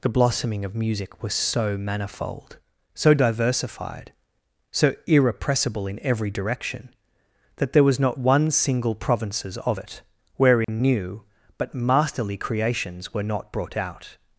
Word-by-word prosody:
The 130 - 0
blossoming 115 -4 +1
of 100 +2 -9
music 110 -4 -4
was - - -3
so 105 -4 +1
manifold, 100 0 -7 0.4
so 155 - +6
diversified, 120 -3 -1 0.6
so - - +3
irrepressible 125 -6 +2
in 100 +3 -7
every 110 -7 -1
direction, 120 +5 -5 0.7
that 135 -1 -2
there 150 - +8
was 140 -2 +3
not 130 -2 +1
one 135 +4 +4
single 125 -6 +2
provinces 105 -4 -2
of - - -2
it, - - -12 0.3
wherein 115 -3 +4
new 110 -6 0 0.4
but - - -5
masterly 125 -4 +1
creations 110 -5 -3
were 105 - -2
not 105 -1 -5
brought - - -6
out. - - -7
115 Hz, 135 wpm, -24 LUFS, 105-130 Hz, 0.7 s, there